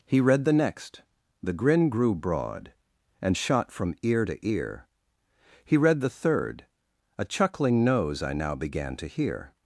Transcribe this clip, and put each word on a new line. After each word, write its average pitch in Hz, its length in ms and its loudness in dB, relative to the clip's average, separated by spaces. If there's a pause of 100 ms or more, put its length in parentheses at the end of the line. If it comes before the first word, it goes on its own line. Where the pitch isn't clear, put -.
He 131 140 2
read 131 260 4
the 156 80 4
next; - 500 -2 (400)
the 90 100 -2
grin 147 360 2
grew 113 260 2
broad, 73 580 -4 (480)
And 95 160 2
shot - 340 0
from 90 300 -4
ear 113 240 0
to 85 200 -8
ear; 71 420 -4 (760)
He - 140 2
read 151 240 4
the 131 80 0
third; 87 560 -2 (540)
a 101 60 -2
chuckling 135 580 0
nose 95 400 0
I 69 100 -4
now 76 220 -2
began 71 400 -6
to 76 120 -10
hear. 73 460 -6 (120)